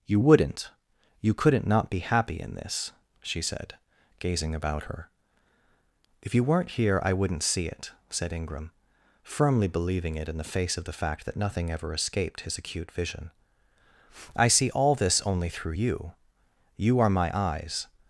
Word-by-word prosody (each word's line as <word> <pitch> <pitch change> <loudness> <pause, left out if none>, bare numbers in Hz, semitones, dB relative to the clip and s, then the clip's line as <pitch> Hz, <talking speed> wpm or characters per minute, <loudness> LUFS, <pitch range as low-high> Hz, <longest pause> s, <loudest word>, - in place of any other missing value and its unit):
"You 105 0 +3
wouldn't. 150 +8 +6 0.5
You 110 +1 +3
couldn't 135 -1 +3
not 110 +1 +3
be 95 - -3
happy 115 +6 0
in 65 -1 -10
this," - - -5 0.3
she - - -4
said, - - -4 0.5
gazing 85 -3 -2
about 75 -1 -4
her. - - -12 1.1
"If - - -4
you 120 - +5
weren't 165 0 +1
here 100 -5 +3
I 95 - +1
wouldn't 95 -4 -1
see - - +2
it," - - -10 0.2
said 85 0 -4
Ingram, 80 -1 -8 0.5
firmly 135 -8 +2
believing 85 -1 -2
it 80 +1 -7
in 80 0 -7
the 80 - -8
face 90 -1 -1
of 90 - -6
the 90 -1 -10
fact 75 -1 -5
that - - -8
nothing 95 -5 -3
ever 80 -1 -6
escaped 75 0 -2
his - - -5
acute - - -9
vision. 85 -2 -6 1.0
"I 115 - +6
see 125 +2 +7
all 145 +2 +4
this 95 -8 +4
only 90 -4 -2
through 80 0 -7
you. 100 -3 -3 0.6
You 120 +5 +3
are 110 -2 +6
my 90 -3 +1
eyes. 85 -5 -3
90 Hz, 170 wpm, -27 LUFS, 80-110 Hz, 1.1 s, see